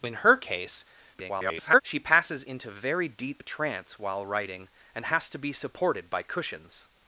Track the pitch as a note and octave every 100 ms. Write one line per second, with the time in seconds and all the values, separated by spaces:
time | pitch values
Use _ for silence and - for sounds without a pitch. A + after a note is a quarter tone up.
0 | A#2+ A2+ G#3+ C4 - F2+ F2+ - - -
1 | - - F#2 G2 F#2+ G2 - B3+ - D3
2 | - E3 - D3 C3 B2+ A#2+ G2+ B2 F3
3 | E3 A2+ B2+ C#3 - - D3+ G2 - -
4 | G2+ G2 G2 G#2 G2 F#2 F#2+ - - A#2
5 | A#2+ D#3+ - C#3+ C#3+ C#3 C#3 - F3+ G2+
6 | F2 F#2 - F3+ - E2 D#2+ - - _